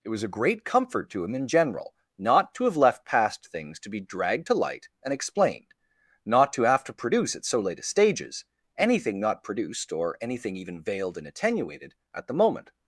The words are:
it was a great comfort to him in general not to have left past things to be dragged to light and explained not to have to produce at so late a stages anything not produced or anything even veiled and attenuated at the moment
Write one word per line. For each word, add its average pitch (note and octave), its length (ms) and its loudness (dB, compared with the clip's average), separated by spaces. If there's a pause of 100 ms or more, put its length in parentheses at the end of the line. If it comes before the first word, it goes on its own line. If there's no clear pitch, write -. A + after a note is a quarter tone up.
it G#2+ 60 -8
was A2 140 -2
a A2 40 -2
great B2 380 0
comfort B3 460 0
to F#2 120 -4
him A#2+ 120 -4
in C3 120 -4
general D#3 460 2 (240)
not B2+ 380 4
to B3 100 -2
have G3+ 120 2
left C3 280 6
past A2 420 0
things D#2+ 320 -10
to - 100 -16
be G#2 100 -6
dragged F#2+ 500 -4
to B3 80 2
light C#2+ 340 -2 (140)
and C3+ 100 -4
explained C3+ 600 -2 (520)
not B2+ 300 4
to - 80 0
have B2 220 4
to A#2+ 80 -12
produce C#3+ 420 -2
at - 100 -12
so A#2+ 160 0
late F#2 180 -4
a - 40 -16
stages - 640 0 (320)
anything F#3+ 420 0
not G#2 240 -2
produced G2+ 500 -6
or E2 280 -2
anything A#2 360 -8
even F2 240 -10
veiled F#2+ 360 -6
and D2+ 100 -12
attenuated D3+ 680 -4 (200)
at - 120 -12
the A#2+ 60 -8
moment D#3+ 380 0 (160)